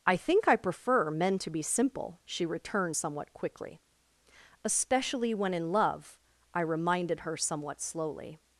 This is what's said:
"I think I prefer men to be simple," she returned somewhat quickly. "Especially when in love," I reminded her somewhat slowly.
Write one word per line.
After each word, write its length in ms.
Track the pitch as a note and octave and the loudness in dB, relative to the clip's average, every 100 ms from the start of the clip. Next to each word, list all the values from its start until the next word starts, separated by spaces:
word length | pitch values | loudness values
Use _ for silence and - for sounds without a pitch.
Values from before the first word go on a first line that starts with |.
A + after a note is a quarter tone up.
"I 120 | - | 4
think 320 | F#3 - F#4+ F4 | 2 4 4 6
I 80 | |
prefer 560 | B3 F#3 - - B3+ D#3 | 4 2 -4 2 2 2
men 280 | D#3 F#3 F#3+ | 2 2 0
to 120 | - | -2
be 100 | D#3+ | -4
simple," 600 | D3+ - C4 - - E3+ | -2 2 0 0 -10 -12
she 220 | - - | -14 -4
returned 520 | E3+ E3 - G#3 F3+ | -4 -4 -4 -2 -2
somewhat 380 | D#3 D#3+ D3 - | -2 -4 -6 -10
quickly. 480 | - E3+ - - D#3+ _ _ _ _ _ - - _ | -8 -8 -6 -14 -14 _ _ _ _ _ -20 -20 _
"Especially 720 | G#3+ - - C4 B3+ B3 A#3 | -2 -2 2 2 2 -2 0
when 200 | G#3+ F#3+ | 0 0
in 180 | F3+ E3 | 0 0
love," 480 | G3+ F3 D3+ - - _ _ _ | 2 2 0 -12 -20 _ _ _
I 80 | F3 | -2
reminded 600 | E3 D#3+ E3+ F3+ F3 E3 | 0 0 0 0 0 -2
her 180 | - D#3+ | -4 -4
somewhat 420 | - D#3+ D3 - | -4 -4 -6 -8
slowly. 580 | - E3 D#3 - - D#3 _ | -8 -4 -6 -6 -12 -16 _